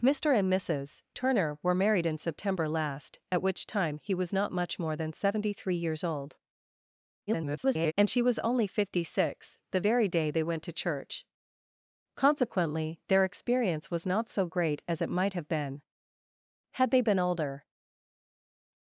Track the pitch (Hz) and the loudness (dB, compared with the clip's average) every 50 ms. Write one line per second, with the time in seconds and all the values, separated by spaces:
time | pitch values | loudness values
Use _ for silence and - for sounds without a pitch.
0 | 233 254 285 - - 302 269 214 190 185 185 190 - - 156 139 139 143 - - | 4 4 2 4 2 4 4 4 4 4 2 0 0 -2 -2 -2 -2 -8 -12 -16
1 | _ _ _ - - 262 262 226 170 151 147 - - 180 180 180 190 214 214 185 | _ _ _ -2 0 2 2 2 2 0 -2 -2 0 0 2 4 2 2 2 2
2 | 165 165 160 151 - 170 151 - - 202 190 175 160 151 156 160 156 147 139 135 | 2 0 -2 0 -4 -4 -4 -2 -2 -2 0 0 0 0 0 0 -2 -2 -4 -6
3 | - - - - _ _ 185 170 160 190 185 - - - - 208 180 156 147 151 | -10 -12 -14 -16 _ _ -2 0 0 0 -2 -2 -6 -4 -2 0 0 0 -2 -6
4 | _ - 190 175 185 170 196 190 202 - - 180 175 - - - 170 156 156 151 | _ -2 -2 0 0 0 0 0 0 0 -2 -2 -2 -2 -4 -4 -2 -4 -2 -2
5 | 160 156 - - - 196 202 214 202 208 202 - - 190 180 170 170 165 156 151 | -4 -6 -4 0 -2 0 0 0 -2 -2 -4 -2 -2 -2 -2 0 0 -2 -2 -2
6 | - 170 160 143 139 151 - _ _ _ _ _ _ _ _ _ _ _ _ _ | -2 -2 -2 -4 -6 -8 -12 _ _ _ _ _ _ _ _ _ _ _ _ _
7 | _ _ _ _ _ - - 165 156 143 147 151 - 269 240 160 165 156 - - | _ _ _ _ _ -2 -2 -2 0 -2 -4 0 0 0 2 2 0 2 2 2
8 | 202 - - 247 233 247 226 - - 226 254 254 214 190 - - 202 - - 180 | 2 2 2 2 2 2 0 0 -2 0 0 0 0 0 0 -2 -2 0 0 -2
9 | 165 - - 202 175 143 - _ - - - _ _ _ - 185 170 208 240 247 | -2 0 0 0 0 0 -2 _ -14 -18 -18 _ _ _ -2 0 2 2 2 2
10 | 220 180 175 165 156 151 147 160 156 165 165 160 - - 165 - - 180 147 139 | 2 2 2 0 0 2 0 0 0 0 -2 -4 -4 -6 -6 -4 -4 -2 -4 -4
11 | - _ - - - _ _ _ _ _ _ _ _ _ _ _ _ _ _ _ | -6 _ -10 -10 -10 _ _ _ _ _ _ _ _ _ _ _ _ _ _ _
12 | _ _ _ - 254 277 302 - 240 - - 190 170 156 147 160 156 156 165 _ | _ _ _ 2 4 4 4 4 -2 0 0 0 0 0 0 -2 -2 -2 -4 _
13 | _ - 190 190 190 185 - - - - 247 254 240 190 160 151 - - 175 170 | _ 2 4 4 4 2 -2 -6 -2 0 0 2 2 0 0 -2 -4 -4 -4 -2
14 | - 185 180 208 233 - - 214 185 170 - 180 170 160 147 - _ - 165 160 | 0 0 0 0 -2 -2 -2 -2 -2 0 0 0 2 2 0 -2 _ -4 -2 -2
15 | 170 - 170 180 190 202 190 180 151 _ 170 151 147 139 135 147 _ _ _ _ | -2 -2 0 0 0 0 -2 -4 -4 _ -2 -2 -2 -4 -6 -10 _ _ _ _
16 | _ _ _ _ _ _ _ _ _ _ _ _ _ _ - - 262 233 262 254 | _ _ _ _ _ _ _ _ _ _ _ _ _ _ 0 0 2 4 4 4
17 | 233 233 196 190 180 180 180 165 156 139 139 143 _ _ _ _ _ _ _ _ | 4 4 2 2 2 0 0 0 -2 -4 -4 -10 _ _ _ _ _ _ _ _
18 | _ _ _ _ _ _ _ _ _ _ _ _ _ _ _ _ | _ _ _ _ _ _ _ _ _ _ _ _ _ _ _ _